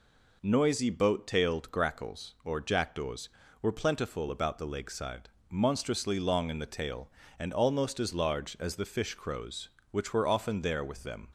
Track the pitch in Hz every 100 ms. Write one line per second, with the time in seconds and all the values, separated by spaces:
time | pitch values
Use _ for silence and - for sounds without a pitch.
0 | _ _ _ _ 98 120 151 135 123 80
1 | 101 104 - 95 87 82 - 90 80 -
2 | 60 50 - _ 82 78 71 95 82 -
3 | 67 62 - - - - 110 - 156 151
4 | 123 92 73 69 80 - 78 71 69 -
5 | 67 62 - _ _ 90 123 139 - 120
6 | - 98 90 90 82 80 76 - 76 64
7 | 69 - - - 85 - 123 139 135 -
8 | 110 87 80 73 71 - 87 82 98 -
9 | 110 - - 65 58 - - _ _ 101
10 | - 113 85 107 - 101 85 78 69 71
11 | - 53 -